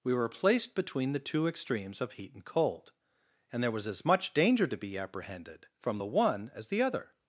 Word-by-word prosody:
We 125 - +1
were 120 -2 +2
placed 225 - +3
between 140 -8 -1
the 145 - -1
two 155 +3 0
extremes 125 - -4
of - - -4
heat - - -14
and - - -19
cold, - - -1 0.6
and 120 - -3
there 120 -1 +2
was 110 -2 -4
as 105 -3 -4
much 185 +3 +4
danger 190 +8 +6
to - - -5
be 100 -2 -8
apprehended 95 -2 -10
from 105 - -3
the 100 - -5
one 105 +1 +2
as 110 - -10
the 215 +5 +2
other. 260 - -1
125 Hz, 215 wpm, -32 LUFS, -, 0.6 s, danger